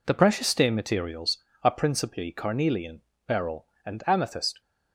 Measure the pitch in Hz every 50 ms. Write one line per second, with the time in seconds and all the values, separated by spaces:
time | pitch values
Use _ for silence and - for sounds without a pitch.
0 | _ - - - 185 208 214 - 254 - - - 139 120 113 110 98 - 113 95
1 | 87 85 80 80 82 - - _ _ _ _ _ - 123 - - - 151 139 -
2 | - 120 - - 87 87 - - - 107 110 131 156 160 127 95 82 82 82 -
3 | _ _ _ _ _ - 120 101 90 82 80 80 _ _ _ _ _ 104 101 110
4 | - - 190 190 143 - - 90 - - - - _ _ _ _ _ _